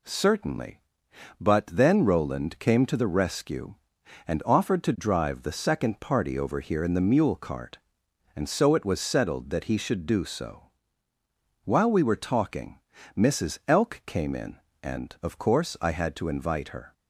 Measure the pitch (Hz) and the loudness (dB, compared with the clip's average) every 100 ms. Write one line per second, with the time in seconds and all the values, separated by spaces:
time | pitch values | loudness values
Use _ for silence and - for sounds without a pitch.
0 | - - 196 214 - 62 57 - _ _ | -8 0 2 2 -2 -8 -10 -16 _ _
1 | _ - - - 95 104 - 87 143 208 | _ -20 -20 -2 2 2 2 4 4 6
2 | 120 85 71 69 76 - - 117 131 131 | 4 4 2 -2 -4 -2 2 4 2 0
3 | 117 90 90 - - 69 - - _ _ | 0 0 0 -4 -8 -8 -8 -16 _ _
4 | - - - 78 - 135 - 185 - 123 | -20 -18 -4 -4 4 2 4 0 0 -2
5 | 107 90 76 65 73 - - 156 117 104 | 0 0 0 -4 -6 -4 -2 0 -2 -4
6 | - 131 78 65 69 69 - 78 87 90 | -2 -2 0 -4 -4 -6 -4 -2 0 2
7 | 92 139 151 87 - 64 60 - _ _ | 2 4 2 -2 -8 -10 -10 -18 _ _
8 | _ _ _ - 73 - 147 160 98 90 | _ _ _ -8 -6 2 4 4 0 -4
9 | - 147 101 65 65 85 - 107 - 107 | 0 0 0 -4 -4 -6 -2 -4 -2 -4
10 | 78 107 78 - 57 - _ _ _ _ | 0 -2 -2 -8 -12 -12 _ _ _ _
11 | _ _ _ _ _ _ - 127 233 208 | _ _ _ _ _ _ 0 2 4 4
12 | 127 104 - 120 95 73 53 - _ - | 2 0 0 0 0 -6 -10 -16 _ -20
13 | - - 123 - 80 - - 170 233 - | -10 2 2 2 -4 -6 2 2 2 -6
14 | - 95 71 65 53 - _ _ 69 64 | -6 -4 -2 -4 -8 -14 _ _ -8 -6
15 | 64 - 85 - - 127 170 - 85 80 | -8 -8 -8 -2 2 2 0 -4 -4 0
16 | 82 - 85 71 82 80 69 65 - _ | -4 -2 -4 -2 -2 -4 -6 -14 -16 _